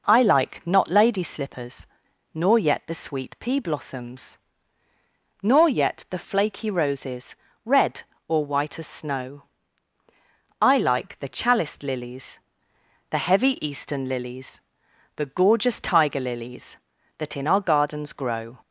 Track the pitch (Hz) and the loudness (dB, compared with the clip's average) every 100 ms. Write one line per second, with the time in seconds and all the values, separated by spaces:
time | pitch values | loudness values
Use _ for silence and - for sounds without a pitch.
0 | - 233 226 139 123 - - 190 - 190 | 6 6 6 4 2 -6 2 2 4 4
1 | 233 202 170 - 135 - 123 - - _ | 4 2 -4 -6 -8 -8 -10 -12 -18 _
2 | _ _ _ 156 175 226 160 135 - 165 | _ _ _ -2 2 4 4 0 -2 -6
3 | - 139 131 - - 277 196 147 - 127 | -4 -6 -6 -8 -2 -2 -2 -4 -4 -10
4 | 120 131 - - _ _ _ _ _ _ | -10 -8 -10 -10 _ _ _ _ _ _
5 | _ _ _ _ 202 277 330 180 139 - | _ _ _ _ 2 4 4 4 0 -2
6 | - 180 - 196 214 - 214 185 147 139 | -10 -10 -2 0 0 -2 -4 0 0 0
7 | 139 127 - - _ _ 220 269 143 - | -6 -8 -10 -14 _ _ 0 2 2 -2
8 | - _ - 160 147 143 147 - 160 - | -16 _ -2 0 2 -2 -2 -6 -8 -8
9 | 151 135 127 143 _ _ _ _ _ _ | -4 -4 -6 -14 _ _ _ _ _ _
10 | _ _ _ _ _ _ 226 277 156 123 | _ _ _ _ _ _ 2 4 2 0
11 | - - 135 - 240 240 156 - 139 131 | -4 -12 -8 -4 0 0 0 -4 -4 -4
12 | 120 127 - - _ _ _ _ _ _ | -6 -8 -8 -8 _ _ _ _ _ _
13 | _ 151 180 196 262 - 147 139 - 139 | _ -4 2 2 2 0 -6 -6 -4 -4
14 | 131 127 123 127 135 - _ _ _ _ | -2 -4 -6 -10 -12 -16 _ _ _ _
15 | _ - 143 - 190 220 247 - - 175 | _ -8 -6 2 4 4 2 -2 2 2
16 | 151 139 127 120 120 123 - - _ _ | 2 -2 -4 -6 -8 -10 -12 -14 _ _
17 | _ - 151 143 139 196 190 151 147 151 | _ -10 -6 -4 2 2 4 2 2 -2
18 | 151 - 131 113 113 127 _ | -6 -4 -4 -4 -6 -16 _